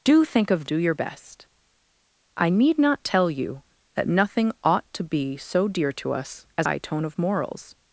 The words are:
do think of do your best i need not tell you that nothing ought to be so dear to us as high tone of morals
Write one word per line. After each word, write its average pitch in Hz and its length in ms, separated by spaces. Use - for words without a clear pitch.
do 311 220
think 220 240
of 165 160
do 151 100
your 165 200
best - 520
i 170 140
need 269 280
not 285 260
tell 185 260
you 135 320
that - 140
nothing 208 440
ought - 320
to 185 100
be 139 340
so 190 300
dear 165 260
to - 180
us - 340
as 160 100
high 151 160
tone 156 260
of 156 140
morals 175 560